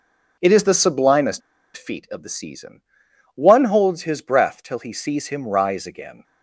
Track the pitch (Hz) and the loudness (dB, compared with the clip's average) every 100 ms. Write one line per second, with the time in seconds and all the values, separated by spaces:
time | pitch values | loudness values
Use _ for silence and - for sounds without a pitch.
0 | _ _ _ _ 180 208 196 - 185 135 | _ _ _ _ 4 4 4 0 0 2
1 | 135 147 131 - _ _ _ - - 90 | 2 2 0 -8 _ _ _ -20 -12 -14
2 | _ 90 - - 82 67 - _ _ _ | _ -16 -14 -14 -14 -16 -20 _ _ _
3 | _ _ _ - 156 240 247 208 190 170 | _ _ _ 2 6 6 4 2 2 -2
4 | 165 147 - 127 92 - - 123 123 104 | -6 -8 0 2 2 -4 -12 -10 -10 -10
5 | - 147 - 143 123 98 98 95 87 80 | -6 -6 -6 -10 -2 0 0 -4 -10 -16
6 | 71 92 _ _ | -20 -20 _ _